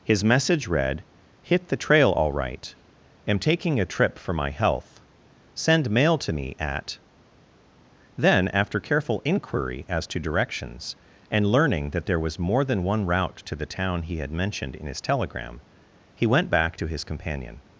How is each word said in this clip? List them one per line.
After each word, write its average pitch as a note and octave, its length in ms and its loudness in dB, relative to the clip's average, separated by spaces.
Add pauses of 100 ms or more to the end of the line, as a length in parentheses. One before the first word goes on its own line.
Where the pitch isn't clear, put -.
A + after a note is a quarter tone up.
His G2+ 200 2
message C3 440 2
read: D2 360 0 (380)
"Hit F3+ 260 0
the C#3 100 -2
trail D3 320 6
all D2+ 240 2
right. C2+ 420 -6 (520)
Am G2+ 100 2
taking D#3 420 0
a F#2+ 60 2
trip - 320 0
for - 160 -6
my D2 160 0
health. D2 500 -2 (540)
Send D#3+ 380 2
mail D3 260 4
to - 160 -4
me C#2+ 260 -4
at" D2+ 420 -6 (1160)
Then A#2+ 320 4
after G2+ 300 0
careful C#3 460 0
inquiry C#2 640 -2
as E2+ 200 -2
to E2 120 -4
directions, D2+ 760 -4 (340)
and G#2 180 2
learning G2+ 440 2
that E2 160 -2
there F2 120 2
was D#2+ 200 -2
more G2+ 240 0
than A2+ 220 0
one G2+ 220 0
route F2 320 0
to - 180 -8
the D2+ 100 -6
town F#2 360 -4
he E2 160 -6
had C#2+ 120 -6
mentioned E2 460 -4
in D#2 100 -10
his C#2 140 -8
telegram, C2 640 -6 (520)
he A#2+ 120 0
went C3 220 2
back D#2+ 300 0
to D#2+ 120 -4
his D2+ 160 -6
companion. C#2 580 -8 (180)